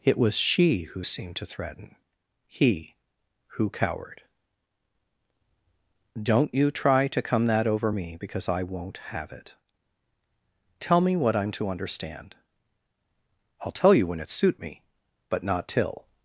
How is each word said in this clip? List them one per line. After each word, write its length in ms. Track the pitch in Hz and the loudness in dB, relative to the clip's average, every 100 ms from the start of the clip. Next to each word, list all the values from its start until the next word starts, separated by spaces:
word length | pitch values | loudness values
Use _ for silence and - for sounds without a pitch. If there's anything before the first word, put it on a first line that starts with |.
It 140 | - 123 | 4 4
was 180 | 113 | 2
she 480 | - - - 175 101 | 4 2 4 4 2
who 220 | 80 92 | -4 -6
seemed 320 | 90 - 90 87 | -4 -4 -6 -10
to 80 | |
threaten, 520 | - - 82 71 - _ _ _ _ _ _ | -10 -8 -10 -10 -18 _ _ _ _ _ _
he 480 | - 135 85 80 _ _ _ _ _ _ | 2 2 2 -6 _ _ _ _ _ _
who 160 | - 107 | -2 -2
cowered. 540 | - 92 82 - - _ _ _ _ _ _ _ _ _ _ _ _ _ _ _ _ _ _ _ 113 | 0 -2 -2 -10 -16 _ _ _ _ _ _ _ _ _ _ _ _ _ _ _ _ _ _ _ -6
"Don't 320 | 110 113 151 | 2 2 2
you 160 | 135 143 | 2 0
try 360 | - 143 131 135 | 2 2 2 2
to 120 | - | -2
come 240 | - 117 117 | 0 0 2
that 200 | 110 110 | 2 2
over 240 | 107 110 | 0 0
me, 260 | 104 85 | -2 -6
because 320 | 82 - 95 92 | -10 -8 -4 -2
I 160 | 90 | -2
won't 340 | 92 90 87 - | -4 -6 -8 -12
have 340 | - 98 73 | -10 -10 -10
it" 240 | 65 - - _ _ _ _ _ _ _ _ _ _ _ _ | -14 -18 -20 _ _ _ _ _ _ _ _ _ _ _ _
"Tell 220 | - 175 | 2 4
me 140 | 180 | 4
what 200 | 185 120 | 2 2
I'm 160 | 107 101 | 0 -2
to 160 | - 101 | -4 -6
understand."" 680 | 87 92 - 80 78 - - _ _ _ _ _ _ _ _ _ _ _ _ | -4 -4 -6 -6 -12 -18 -20 _ _ _ _ _ _ _ _ _ _ _ _
I'll 100 | - | -10
tell 240 | - 185 | 4 6
you 100 | 180 | 6
when 140 | 87 85 | 4 -4
it 100 | 78 | -4
suit 300 | - 190 - | 2 2 0
me, 240 | 85 73 _ _ _ _ _ | -12 -14 _ _ _ _ _
but 140 | 92 | -4
not 260 | 101 90 - | 0 -2 0
till." 380 | - 92 - _ _ | 0 -2 -6 _ _